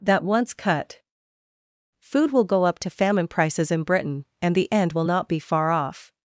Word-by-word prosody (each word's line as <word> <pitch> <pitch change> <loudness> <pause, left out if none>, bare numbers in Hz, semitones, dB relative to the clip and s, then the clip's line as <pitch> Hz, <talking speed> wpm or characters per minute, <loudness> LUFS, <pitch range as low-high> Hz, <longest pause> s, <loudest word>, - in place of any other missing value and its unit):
That 195 -3 +3
once 225 +6 +1
cut, - - -3 1.0
food 290 +2 0
will 255 -3 +5
go 190 -2 +1
up 175 -2 +1
to 185 - -5
famine 195 0 +1
prices 160 -1 0
in 165 -1 0
Britain, 150 -5 -1 0.2
and 175 0 +1
the 185 - +1
end 195 -6 +2
will 165 0 -1
not 175 +2 0
be 165 -3 -2
far 160 +1 0
off." 145 -5 -3
180 Hz, 190 wpm, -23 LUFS, 165-200 Hz, 1.0 s, will